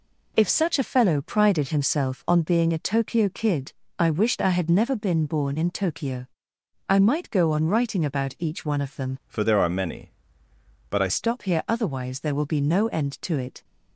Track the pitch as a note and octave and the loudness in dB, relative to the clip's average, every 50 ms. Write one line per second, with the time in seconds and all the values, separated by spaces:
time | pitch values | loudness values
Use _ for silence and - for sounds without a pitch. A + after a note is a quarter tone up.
0 | _ _ _ _ _ _ _ - G#3+ - - - D#4 E4+ - - A3 - - C4 | _ _ _ _ _ _ _ 0 2 2 2 0 0 0 0 -2 -4 0 2 2
1 | A#3 F#3 D#3 C#3+ C#3+ - - G#3+ G#3 G#3 F#3+ E3 C#3 - D#3 D3 C#3 - - D3+ | 2 4 2 0 -2 -2 0 4 4 4 4 2 0 0 0 0 0 0 0 0
2 | C3+ C3 C3 - _ - F3 F3 D#3 - F3 E3+ E3 E3 E3 E3 _ - G#3 A#3 | 0 -2 -4 -4 _ 2 2 2 2 2 2 2 2 2 0 -2 _ 0 0 0
3 | A3 - - A#3 G#3+ G3 _ - - A3 F3+ C#3 C3+ - _ - - - _ - | 0 2 0 0 0 0 _ -2 0 0 0 0 -4 -8 _ -20 -20 -20 _ 0
4 | E3+ E3 D3+ D#3+ G#3+ A#3+ - - G3 F#3+ F3+ F3+ D#3+ D#3 E3+ F#3+ A#3 A3 C4+ G#3 | 0 2 2 2 0 0 0 0 0 0 2 2 2 2 2 2 2 0 -2 -2
5 | - G3 E3+ D#3+ D#3 D3 E3 D3+ C#3+ C#3 C#3 D#3 D#3+ F3 - - G3+ F3+ - - | 0 0 0 0 0 0 0 -2 0 0 -2 -2 -2 -2 -2 -2 -4 -4 -4 -4
6 | C#3+ C3+ B2+ B2 B2+ _ _ _ _ _ _ _ _ _ _ _ _ - F#3+ G3 | -6 -6 -4 -6 -8 _ _ _ _ _ _ _ _ _ _ _ _ 0 2 4
7 | G3 G#3+ C4+ E4+ F4 - - F#3+ E3+ D#3+ D#3 D3+ D#3 D#3+ F#3+ A3+ B3 - - F#3 | 4 4 2 0 -4 -2 0 0 2 2 2 0 0 0 0 0 -2 -2 -2 -2
8 | D#3 C#3+ - C#3+ C3+ C#3 - _ F3 D#3 - - - D3+ D3 C#3+ C#3+ C#3 - - | -2 0 -2 -2 -4 -4 -4 _ -4 -4 -4 -4 -4 -2 -2 -2 -2 -4 -6 -6
9 | C3 B2+ C3+ - _ _ - - G#2 A2 G#2+ G2+ F2+ E2+ F2+ F#2 F#2+ E2+ B1+ G#1+ | -6 -6 -6 -8 _ _ -4 -2 0 2 4 4 2 2 2 -2 -2 -2 -6 -8
10 | - - _ _ _ _ _ _ _ _ _ _ _ - _ _ _ _ - G3+ | -14 -20 _ _ _ _ _ _ _ _ _ _ _ -20 _ _ _ _ 0 0
11 | G3 F#3+ - - - A3+ A#3+ - - F#3+ F3 D#3+ - - A#3 A3+ A#3+ D#3 C3+ C3 | 0 0 -2 -2 -2 -2 -2 -2 -2 0 0 0 0 -2 -2 -2 -2 -4 -4 -4
12 | B2+ B2+ B2+ - - D3+ C#3 C#3+ D3+ D3 D#3 D3 C#3+ D3 E3 F#3+ A3 A3+ - E3 | -6 -6 -8 -4 -4 -2 -2 -2 0 0 0 0 2 2 2 2 0 0 -2 -2
13 | C#3+ C#3+ - - - - E3+ C3+ B2+ B2 _ - _ _ _ _ _ _ _ | -2 -4 -6 -8 -6 -4 -4 -4 -4 -6 _ -16 _ _ _ _ _ _ _